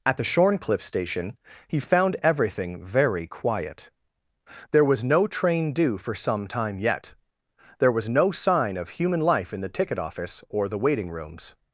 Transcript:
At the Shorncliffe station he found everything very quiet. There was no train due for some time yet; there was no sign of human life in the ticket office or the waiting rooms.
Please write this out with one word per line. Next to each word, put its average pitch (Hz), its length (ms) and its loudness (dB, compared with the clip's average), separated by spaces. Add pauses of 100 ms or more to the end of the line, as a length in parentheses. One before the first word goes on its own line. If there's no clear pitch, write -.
At 131 140 2
the 123 80 -4
Shorncliffe 175 580 2
station 90 540 -6 (320)
he 160 100 -2
found 185 460 2
everything 101 580 0
very 95 460 0
quiet. - 600 -6 (840)
There 151 140 6
was 127 180 2
no 160 240 4
train 165 460 0
due 135 240 2
for 104 180 -6
some 104 320 -2
time 107 320 -4
yet; 107 360 -2 (640)
there 127 120 6
was 110 160 0
no 151 240 4
sign 127 460 0
of 87 180 -8
human 175 240 0
life 151 320 0
in 95 80 -6
the 95 80 -6
ticket 113 320 -4
office 87 480 -8
or 101 220 -2
the 104 100 -4
waiting 113 300 0
rooms. 80 440 -12 (200)